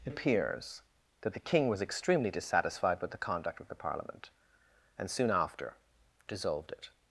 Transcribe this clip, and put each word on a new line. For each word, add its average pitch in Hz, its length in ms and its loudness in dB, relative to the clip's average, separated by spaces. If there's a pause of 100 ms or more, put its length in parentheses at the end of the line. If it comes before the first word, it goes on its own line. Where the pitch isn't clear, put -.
It 123 100 -6
appears, - 760 0 (400)
that 107 120 -2
the - 160 -8
king 147 180 6
was 101 140 2
extremely 120 500 2
dissatisfied 87 720 2
with 87 100 -4
the - 60 -10
conduct 85 420 -2
of - 100 -16
the - 60 -10
parliament, - 540 -8 (680)
and 95 120 -4
soon 120 220 2
after 80 440 0 (520)
dissolved 82 440 -4
it. - 200 -14 (200)